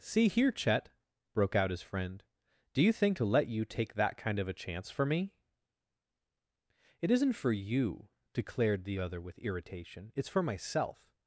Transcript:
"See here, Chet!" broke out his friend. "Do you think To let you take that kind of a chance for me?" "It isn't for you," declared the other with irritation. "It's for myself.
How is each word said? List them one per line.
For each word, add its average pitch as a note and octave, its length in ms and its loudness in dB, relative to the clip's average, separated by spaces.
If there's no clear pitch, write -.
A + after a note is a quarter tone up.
"See A3+ 260 4
here, B3 220 4
Chet!" - 380 0
broke G2+ 240 2
out F#2+ 140 4
his F2+ 140 -4
friend. F#2 400 -6
"Do C3 80 2
you G3+ 100 6
think G3+ 280 2
To B2+ 100 0
let A2 220 4
you A2 180 -2
take - 300 -4
that G#2 240 0
kind G#2 220 -2
of F#2 80 -2
a F#2 40 -4
chance F2+ 380 -8
for C#3 160 -2
me?" E3+ 320 -2
"It F3 120 0
isn't B3 220 4
for B2 180 0
you," G#2 580 -2
declared G#2+ 520 0
the G2 140 -4
other F2+ 220 -4
with F2 160 -12
irritation. F#2 760 -8
"It's C3+ 120 -4
for - 140 0
myself. - 720 -6